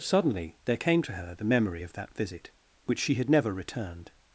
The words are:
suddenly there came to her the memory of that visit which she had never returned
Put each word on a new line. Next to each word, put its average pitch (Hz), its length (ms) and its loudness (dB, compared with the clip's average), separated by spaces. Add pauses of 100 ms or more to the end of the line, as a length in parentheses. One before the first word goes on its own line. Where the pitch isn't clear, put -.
suddenly 107 540 0 (100)
there 120 120 0
came 170 280 2
to - 80 -6
her 87 240 -8
the 104 80 -10
memory 107 400 2
of 85 120 -12
that - 200 -10
visit 92 380 -6 (340)
which 120 140 0
she 139 160 0
had 123 160 0
never 131 240 4
returned 90 580 -8 (220)